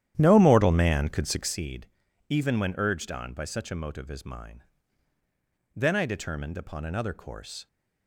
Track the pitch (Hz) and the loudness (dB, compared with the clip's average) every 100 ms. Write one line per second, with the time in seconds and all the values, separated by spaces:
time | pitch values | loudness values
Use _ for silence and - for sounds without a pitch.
0 | _ - 156 214 175 113 98 85 85 73 | _ 2 6 8 10 8 6 6 4 2
1 | 73 - 76 - - - 76 62 - _ | 0 -4 -6 -6 -6 -8 -10 -12 -16 _
2 | _ _ _ 147 139 117 95 90 104 87 | _ _ _ -2 0 0 -2 -2 -2 -2
3 | - 65 62 67 78 113 - 87 76 76 | -8 -12 -10 -10 -8 -8 -8 -8 -8 -10
4 | 67 69 - 60 57 57 _ _ _ _ | -12 -14 -12 -14 -16 -20 _ _ _ _
5 | _ _ _ _ _ _ _ 107 139 202 | _ _ _ _ _ _ _ -4 -2 0
6 | 151 101 - 76 73 85 - 76 80 98 | -4 -6 -6 -8 -8 -10 -10 -10 -6 -6
7 | 113 - - 55 - - - _ _ _ | -6 -10 -14 -16 -16 -18 -20 _ _ _